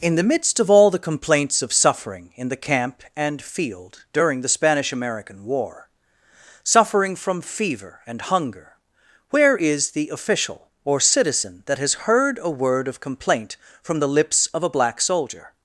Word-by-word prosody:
In 170 -1 +1
the 170 - +2
midst 330 - +2
of 230 - +1
all 205 0 +9
the 185 -3 -5
complaints 150 -2 +1
of - - -7
suffering 90 -2 +2
in 125 +1 -8
the 135 - -5
camp 130 -2 -3
and 150 -1 -4
field 90 -6 -9
during 140 -6 +1
the 135 - -5
Spanish 150 -2 +2
American 115 -6 -8
War, 135 +6 -6 0.7
suffering 205 -4 +3
from 180 -1 -5
fever 120 - -6
and 115 0 -11
hunger, 145 - -4 0.6
where 280 -1 +5
is 150 - 0
the 150 0 -5
official - - -3 0.2
or 140 -1 0
citizen 100 - +2
that 140 - -2
has 140 +9 -2
heard 260 +3 +3
a 175 - -5
word 130 -2 -2
of 130 - -10
complaint 125 -6 -4 0.2
from 165 -3 -4
the 145 - +1
lips 150 +2 +3
of 165 - -4
a 175 - -1
black 120 -4 -1
soldier? 185 -2 -3
145 Hz, 170 wpm, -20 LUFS, 125-185 Hz, 0.7 s, all